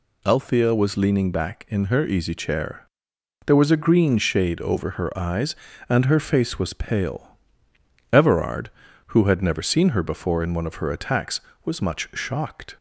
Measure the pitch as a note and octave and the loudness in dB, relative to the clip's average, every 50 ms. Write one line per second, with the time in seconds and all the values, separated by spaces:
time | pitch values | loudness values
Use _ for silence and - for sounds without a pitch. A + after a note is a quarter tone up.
0 | _ _ _ _ _ G2+ A2+ C3+ - - C3 A#2+ A#2 A#2 A#2 G#2+ G#2 G#2 - G2+ | _ _ _ _ _ 2 2 2 2 0 2 2 2 2 2 2 0 0 2 2
1 | G2 G2+ G2 G2 F#2+ F#2 F2 E2+ D#2+ E2 - _ - _ A2 G2+ G2 F#2 B2 C3+ | 2 2 2 2 0 0 -2 -2 -4 -4 -8 _ -12 _ -2 -2 0 0 0 0
2 | D#3 - G2 F2+ D#2+ E2 E2 - - - D2+ D#2 - - - - _ _ _ _ | 0 0 -2 -2 -2 -4 -6 -6 -4 -4 -4 -4 -4 -6 -10 -18 _ _ _ _
3 | _ _ _ _ _ _ _ _ - - D3 C#3+ D3 D3 D#3+ D3+ D3 D#3+ E3+ F3+ | _ _ _ _ _ _ _ _ 0 2 4 4 6 4 2 2 4 4 4 4
4 | E3+ D3 B2 G#2 - - - G2+ F#2 F2 E2+ - - F#2+ F#2+ F2 - F2+ - - | 4 4 2 2 0 0 0 0 0 0 -2 -4 -2 -2 -2 -2 -2 -6 -4 -4
5 | F2 D#2+ - F#2 F2+ E2+ F2 G2 C3 D#3 - - - - - - - _ B2 B2 | -6 -4 -4 -6 -4 -4 -2 -4 -4 -6 -8 -12 -18 -20 -20 -20 -4 _ 2 2
6 | B2+ C3 D#3 D#3 - - - C3+ A#2+ - - - F#2 - - _ - - A#2 G#2 | 4 4 2 0 0 0 0 0 0 0 -4 -6 -6 -6 -6 _ -6 -2 -2 -2
7 | F#2 D2+ - - - - _ _ _ _ _ _ _ _ _ _ _ _ _ _ | -2 -2 -4 -8 -14 -20 _ _ _ _ _ _ _ _ _ _ _ _ _ _
8 | _ _ - C3+ D#3+ D#3 F#2+ E2 - - A#1+ - - - _ _ - - - _ | _ _ 4 6 6 6 2 2 0 -4 -6 -8 -10 -12 _ _ -20 -20 -20 _
9 | _ - - A#2+ G2 G2+ F#2+ F2 G2 F2 D#2 D#2 - - - D#3 F3+ F#3+ B2 G2 | _ 0 2 4 4 4 2 2 2 0 0 -2 -4 -2 0 2 2 2 2 0
10 | D#2+ D#2 D#2+ - - F#2 E2+ E2+ E2+ E2+ E2+ E2+ E2+ D#2+ - - F#2 D2 D2 - | -2 -2 -6 -4 -2 -2 0 0 0 -2 -2 -2 -4 -4 -6 -4 -4 -4 -4 -6
11 | - - C3+ G#2+ D#2 - - - _ - _ _ _ - E3 - G#2 F2 D#2 - | -4 -4 -4 -4 -4 -6 -10 -10 _ -14 _ _ _ -8 -4 -2 -4 -4 -4 -6
12 | - - - - - - A#2+ C#3+ D#3 - - - - - - _ | -10 -10 -10 -10 -8 -6 -6 -6 -6 -8 -10 -18 -20 -20 -20 _